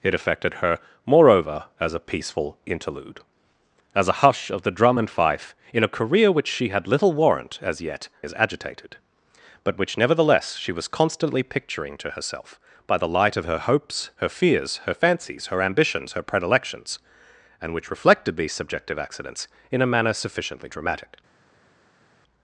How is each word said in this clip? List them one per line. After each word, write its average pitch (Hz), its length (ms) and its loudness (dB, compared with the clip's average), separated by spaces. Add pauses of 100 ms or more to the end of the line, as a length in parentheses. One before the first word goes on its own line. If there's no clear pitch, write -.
It 95 120 2
affected 85 400 -2
her 85 240 0 (260)
moreover 101 600 6 (140)
as 82 140 -2
a 82 60 -6
peaceful - 640 -6
interlude, - 540 -8 (760)
as 95 120 4
a - 140 0
hush - 280 4
of 101 140 -6
the 104 80 0
drum 117 280 4
and 110 120 -2
fife 78 460 0 (180)
in 113 100 2
a 107 100 -2
career 190 380 2
which 156 160 0
she 120 220 -2
had 95 180 -2
little 147 260 2
warrant 131 480 2
as 85 200 -4
yet 76 260 -8 (160)
as 73 120 -10
agitated, - 600 -4 (680)
but 92 140 -2
which 95 200 -4
nevertheless 151 600 2
she - 140 -6
was 85 160 -6
constantly 151 560 0
picturing 73 540 -8
to - 140 -8
herself - 480 -12 (280)
by 95 100 2
the 85 120 0
light 98 260 2
of 85 120 -2
her 82 120 -2
hopes, - 580 -2
her 107 120 -2
fears, 92 560 0
her 90 100 -2
fancies, - 520 -2
her 92 160 -2
ambitions, 95 500 -2
her 87 100 -6
predilections, - 760 -2 (640)
and 82 120 -8
which - 180 -6
reflected 107 460 2
these 80 160 -4
subjective - 460 -8
accidents 69 480 -12 (240)
in 131 100 0
a 127 60 2
manner 113 260 2
sufficiently - 560 -8
dramatic. - 480 -8 (1300)